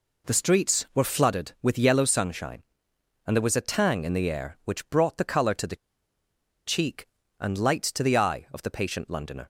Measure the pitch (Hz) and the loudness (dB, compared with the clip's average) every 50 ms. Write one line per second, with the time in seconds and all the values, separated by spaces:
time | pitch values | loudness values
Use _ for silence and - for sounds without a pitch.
0 | _ _ _ _ _ - 120 - - - 180 196 - - - - - - _ 139 | _ _ _ _ _ -2 -2 0 4 4 2 4 4 0 -2 -2 -4 -2 _ 0
1 | 131 - - - 143 120 101 92 80 - - _ - 123 - - 120 127 131 135 | 0 0 2 2 2 2 2 -2 -8 -8 -12 _ 0 0 2 4 4 6 6 6
2 | 135 131 - 123 98 90 82 - - 65 62 - _ _ _ _ _ _ _ _ | 4 2 2 0 0 -2 -4 -8 -10 -10 -12 -14 _ _ _ _ _ _ _ _
3 | _ _ _ _ _ - 110 113 110 117 - 123 - - - - 208 190 127 92 | _ _ _ _ _ 2 2 2 2 2 0 0 -2 -2 0 2 2 2 2 0
4 | 78 80 90 92 92 85 78 69 65 71 - _ _ - 98 - - _ - 156 | -2 0 0 0 0 0 -2 -4 -8 -10 -14 _ _ -6 -6 -6 -8 _ 2 2
5 | 165 160 - - - - - 151 127 110 101 - - 85 90 _ _ _ _ _ | 2 2 0 -4 -6 -2 0 0 2 2 0 -2 -4 -8 -8 _ _ _ _ _
6 | _ _ _ _ _ _ _ _ _ _ _ _ _ - - - 165 139 - - | _ _ _ _ _ _ _ _ _ _ _ _ _ -4 -2 -2 -2 -2 -4 -10
7 | - _ _ _ _ _ _ _ 101 101 98 95 107 131 160 - - - - - | -20 _ _ _ _ _ _ _ -4 -4 -2 0 2 0 0 0 -4 -6 -4 0
8 | 131 131 123 117 104 92 76 62 - _ - - - - - - 101 90 - - | 0 2 2 2 2 0 -2 -6 -10 _ -16 -10 -10 -10 -4 -4 -6 -4 -4 -8
9 | - - 85 76 73 - 69 65 62 | -8 -6 -6 -8 -6 -8 -10 -12 -12